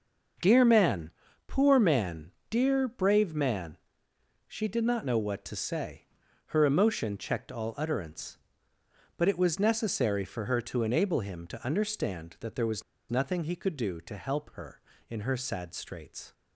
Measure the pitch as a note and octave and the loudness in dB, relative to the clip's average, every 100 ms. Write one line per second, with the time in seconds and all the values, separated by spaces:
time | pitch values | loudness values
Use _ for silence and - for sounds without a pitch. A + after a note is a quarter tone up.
0 | _ _ _ _ F3+ B3 A#3+ A3+ E3+ F#2+ | _ _ _ _ 4 6 8 6 6 2
1 | D#2 _ _ _ - B3 C#4+ C4+ G3 C3 | -6 _ _ _ -4 2 6 6 6 4
2 | F#2 D#2+ D#2+ _ _ A#3 C4+ C4+ C4 - | 0 -6 -12 _ _ 0 2 2 -2 0
3 | F#3+ G#3 G3 D#3 C#3 G2+ E2 D#2+ _ _ | 2 4 2 0 0 0 -4 -12 _ _
4 | _ _ _ _ _ - G#3+ A#3 A3+ A#3+ | _ _ _ _ _ -6 -2 0 0 -2
5 | C3+ A#2 G#2 G2+ - G#2 - D#3+ G2+ D2+ | 0 0 0 -4 -6 -10 -6 -6 -6 -10
6 | _ _ _ _ _ D#3 D3 D3+ A3 - | _ _ _ _ _ 2 4 4 2 2
7 | G#2+ G2+ - A2+ - B2 A2+ A2+ D#3 B2 | -4 -6 -4 -6 -6 -6 -6 -4 -4 -4
8 | E2 - - - _ _ _ _ _ _ | -4 -10 -16 -16 _ _ _ _ _ _
9 | _ - E3+ F3 F3+ D#3 G#3 A3 - - | _ -2 0 2 0 2 0 0 -2 0
10 | A#2 G2+ F#2 - G#2 A#2+ - B2 A2+ C3 | 0 0 -2 -6 -2 -2 0 -2 0 0
11 | G3 D#3 G2+ E2+ E2+ A#2+ B2 E3+ G#3 - | 0 0 -2 -8 -10 -8 -2 -2 -2 -2
12 | A#2+ F2+ E2 - A2+ - A2+ G#2+ - _ | -4 -4 -10 -10 -8 -4 -2 -4 -8 _
13 | _ A#2+ C#3 F3+ D#3+ F3 G3 D3 G#2+ E2+ | _ -2 -2 -4 -4 -4 -4 -2 -4 -4
14 | - G2 C3+ D3 - - D2+ - _ _ | -10 -10 -4 -4 -6 -14 -14 -16 _ _
15 | _ A2+ A2 C3 - F#2 E2+ - - F2 | _ -6 -4 -4 -4 -6 -6 -12 -12 -14
16 | D2+ - - _ _ | -14 -16 -18 _ _